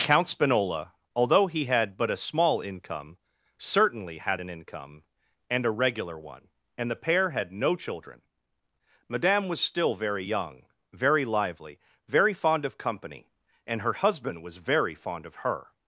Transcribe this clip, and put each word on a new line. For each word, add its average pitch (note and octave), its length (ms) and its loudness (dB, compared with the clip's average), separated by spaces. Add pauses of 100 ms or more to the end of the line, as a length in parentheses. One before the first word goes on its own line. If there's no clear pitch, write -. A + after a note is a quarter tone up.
Count D#3+ 260 4
Spinola, G2 640 0 (220)
although C3+ 300 4
he D#3 200 -2
had A#2 300 2
but A2+ 140 0
a G2+ 80 0
small D3+ 420 0
income, E2 580 -8 (420)
certainly A2+ 580 0
had F#2 260 -2
an F2+ 120 -8
income, D#2 540 -12 (460)
and B2 140 0
a A#2+ 60 4
regular G#2+ 500 -2
one; C#2 280 -16 (280)
and A#2+ 140 -4
the A#2 120 -6
pair F3+ 280 2
had G#2 200 -2
no B2+ 260 0
children, D#2 440 -10 (880)
Madame F#3 400 2
was F3 100 -2
still D#3+ 360 2
very G2+ 300 -2
young, F#2 440 -4 (260)
very C#3 320 2
lively, F2+ 540 -2 (300)
very F#3+ 260 4
fond D#3 320 2
of C3 100 -6
company, E2 540 -6 (380)
and A2+ 140 -2
her A2+ 120 0
husband B2+ 480 0
was F2 160 -12
very G#2+ 380 0
fond E2+ 320 -8
of - 180 -12
her. F2 220 -2 (200)